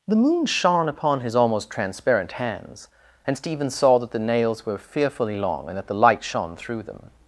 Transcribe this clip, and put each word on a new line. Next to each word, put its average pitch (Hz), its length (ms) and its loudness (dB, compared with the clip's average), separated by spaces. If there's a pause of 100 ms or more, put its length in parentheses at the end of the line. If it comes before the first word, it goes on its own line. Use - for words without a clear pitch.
The 208 80 2
moon 294 300 4
shone 175 440 2
upon 143 320 -2
his 117 140 -4
almost 113 340 2
transparent 98 640 -2
hands, - 540 -8 (400)
and 139 100 -2
Stephen 147 340 -6
saw 127 300 4
that 120 120 -4
the 117 80 -4
nails 113 460 0
were 104 140 -4
fearfully 123 600 -2
long 80 300 -4
and 90 80 -8
that 101 100 -8
the 101 80 -6
light 113 280 4
shone 87 340 -6
through 113 260 -8
them. - 280 -16 (160)